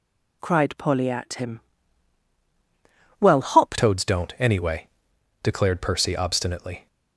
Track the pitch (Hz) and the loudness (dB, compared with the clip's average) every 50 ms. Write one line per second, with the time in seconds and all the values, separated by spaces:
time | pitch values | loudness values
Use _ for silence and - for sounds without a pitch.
0 | _ _ _ _ _ _ _ _ - - 180 160 147 135 - - - 156 139 131 | _ _ _ _ _ _ _ _ -4 0 2 2 2 0 -4 -4 -2 -2 0 0
1 | 127 127 123 120 - _ - - 127 117 113 110 _ _ _ _ _ _ _ _ | -2 -4 -4 -6 -8 _ -8 -8 -8 -8 -10 -14 _ _ _ _ _ _ _ _
2 | _ _ _ _ _ _ _ _ _ _ _ _ _ _ _ _ _ _ _ _ | _ _ _ _ _ _ _ _ _ _ _ _ _ _ _ _ _ _ _ _
3 | _ _ _ _ 208 196 156 139 - - - 320 311 _ - - - 110 98 92 | _ _ _ _ 6 6 6 6 0 4 4 4 4 _ -2 2 2 2 2 0
4 | - - 98 87 85 - - - 127 120 107 92 87 82 80 80 - _ _ _ | -2 -2 -2 -2 -2 -8 -4 -2 0 2 2 2 0 -4 -4 -6 -10 _ _ _
5 | _ _ _ _ _ _ _ _ - 110 - - 101 95 92 90 - - 90 - | _ _ _ _ _ _ _ _ -4 -4 0 2 0 0 0 0 -2 -4 -2 -2
6 | - 95 90 82 92 87 - - - 90 87 82 - 90 85 - _ _ _ _ | -2 -2 -2 -4 -4 -4 -4 -4 -4 -4 -6 -6 -10 -12 -14 -14 _ _ _ _
7 | _ _ _ | _ _ _